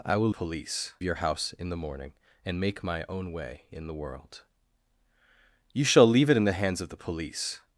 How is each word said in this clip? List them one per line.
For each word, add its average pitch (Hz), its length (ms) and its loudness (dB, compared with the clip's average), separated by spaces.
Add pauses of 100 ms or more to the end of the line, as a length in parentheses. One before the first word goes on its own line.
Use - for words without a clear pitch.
I 98 120 0
will 110 120 4
police - 720 -6
your 87 120 -2
house - 380 -4
in 90 160 -8
the 87 60 -4
morning 71 380 -8 (300)
and 90 160 -4
make 101 240 -2
my 85 220 -4
own 92 260 -8
way 69 380 -10
in 80 160 -12
the 78 80 -8
world.' 71 480 -12 (1300)
"'You 139 120 0
shall 131 220 10
leave 131 220 6
it 139 80 6
in 107 80 4
the 101 80 4
hands 92 280 -2
of 87 80 -6
the - 80 -14
police! - 640 -8 (160)